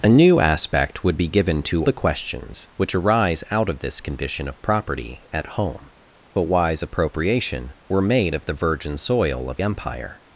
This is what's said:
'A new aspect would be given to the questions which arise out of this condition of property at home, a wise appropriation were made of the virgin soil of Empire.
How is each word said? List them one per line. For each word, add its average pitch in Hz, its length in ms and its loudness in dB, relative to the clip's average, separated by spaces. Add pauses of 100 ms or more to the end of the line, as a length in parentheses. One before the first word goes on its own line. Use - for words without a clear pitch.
'A 104 60 6
new 165 300 8
aspect 73 640 0
would 90 120 2
be 85 120 0
given 85 340 2
to 82 240 0
the 135 80 2
questions - 840 -4
which - 180 -2
arise 95 580 2
out 107 180 0
of 71 100 -4
this - 220 -6
condition 69 480 -6
of - 120 -12
property 104 720 -4
at 78 160 -6
home, - 460 -6 (440)
a 92 40 2
wise 82 400 2
appropriation 80 920 -2 (160)
were 95 120 2
made 101 320 2
of 76 120 -6
the 80 80 -4
virgin 73 420 -2
soil 71 540 0
of 65 120 -6
Empire. 92 600 -6 (140)